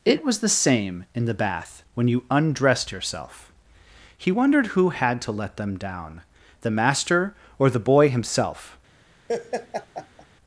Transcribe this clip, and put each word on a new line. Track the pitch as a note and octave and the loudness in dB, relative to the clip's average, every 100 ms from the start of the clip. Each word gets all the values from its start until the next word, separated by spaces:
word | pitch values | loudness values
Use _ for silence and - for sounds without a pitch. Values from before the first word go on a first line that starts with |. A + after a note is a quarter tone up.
It | G#3+ D#4 | 2 2
was | D4+ A3 | 0 -2
the | A3 | 0
same | - D3+ A#2+ G2 F2+ - | 2 2 2 0 -8 -10
in | A#2+ | -4
the | A#2 | -4
bath | G2+ G#2 E2+ - - _ | 0 -2 -2 -8 -20 _
when | - A#2+ | 0 2
you | A#2+ - | 0 0
undressed | C#3 D#3+ C3+ C3+ B2+ - | 0 0 2 2 2 -4
yourself. | F#2+ - E2+ C2 - - _ _ _ _ - - _ | -8 -10 -10 -12 -18 -20 _ _ _ _ -20 -20 _
He | - | -2
wondered | G3+ C#4 D4 | 2 2 2
who | A3 F#3+ F#3 | 2 2 0
had | - B2 A#2+ | 2 -2 -2
to | - | -6
let | G#2+ G2+ | -6 -8
them | - G2+ F#2+ | -6 -6 -6
down, | G2 F2+ D#2+ D#2+ - _ _ _ | -8 -10 -14 -16 -20 _ _ _
the | A#2 | -4
master | G#2+ A#2+ C#3+ - F3 G3 - - - | 2 2 2 0 0 0 -10 -20 0
or | C3+ | 2
the | A#2 | 2
boy | G#2 C#3 D3 | 4 4 4
himself. | B2 A2 - G2+ - - - _ _ _ _ _ A#3 - A#3+ - G#3 - - - - - _ | 2 -2 -2 -4 -6 -18 -20 _ _ _ _ _ -8 -6 -10 -8 -12 -12 -18 -18 -20 -20 _